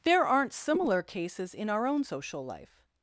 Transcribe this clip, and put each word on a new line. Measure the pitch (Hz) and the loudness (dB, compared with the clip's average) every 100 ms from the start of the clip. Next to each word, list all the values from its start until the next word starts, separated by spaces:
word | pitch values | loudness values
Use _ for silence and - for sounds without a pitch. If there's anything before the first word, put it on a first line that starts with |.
There | 330 359 | 4 4
aren't | 320 262 277 | 6 2 2
similar | - - 320 330 185 | -4 0 2 4 2
cases | 175 202 170 - 185 | 0 -6 -6 -6 -8
in | - 214 | -6 -2
our | 208 | 0
own | 254 294 | 0 0
social | 277 143 - 156 | -2 -4 -6 -8
life. | 131 82 69 _ _ _ | -8 -12 -14 _ _ _